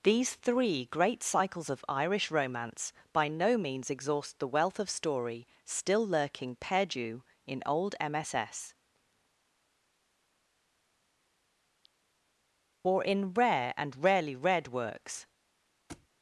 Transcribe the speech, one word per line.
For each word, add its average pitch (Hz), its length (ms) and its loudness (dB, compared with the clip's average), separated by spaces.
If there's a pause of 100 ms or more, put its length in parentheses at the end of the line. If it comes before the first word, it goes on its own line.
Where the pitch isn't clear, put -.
These 233 300 4
three 233 520 0
great 180 360 0
cycles 180 480 0
of 135 180 -4
Irish 156 440 0
romance 127 600 -2 (220)
by 151 140 4
no 170 280 2
means 135 360 -2
exhaust 143 480 -2
the 143 80 -2
wealth 151 320 2
of 202 100 -2
story, 120 560 -4 (180)
still 208 400 2
lurking 143 520 0
perdu 127 680 -2 (220)
in 135 220 -6
old 175 320 0
M 151 160 -2
S 156 180 -4
S. - 400 -4 (4000)
or 185 200 2
in 196 320 0
rare 180 420 2
and 139 260 -4
rarely 170 320 4
read 151 340 0
works. - 580 -6 (960)